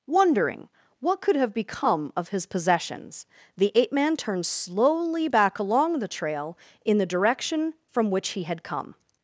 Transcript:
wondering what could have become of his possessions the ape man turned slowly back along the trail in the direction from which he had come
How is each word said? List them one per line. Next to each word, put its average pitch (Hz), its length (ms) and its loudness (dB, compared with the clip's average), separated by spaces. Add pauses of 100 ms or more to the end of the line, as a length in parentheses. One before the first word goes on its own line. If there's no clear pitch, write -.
wondering 277 600 2 (320)
what 370 220 -2
could 392 140 2
have 254 180 0
become 202 600 -2
of 175 140 -4
his 190 160 -4
possessions - 800 -2 (320)
the 202 180 4
ape 247 160 4
man 294 240 0
turned 185 300 -4
slowly 320 800 0
back 220 320 2
along 277 400 0
the 208 100 -4
trail 151 500 -6 (260)
in 208 140 2
the 190 80 2
direction 254 680 0 (160)
from 220 200 0
which 190 200 -2
he 185 140 -6
had 170 180 -6
come - 320 -8 (300)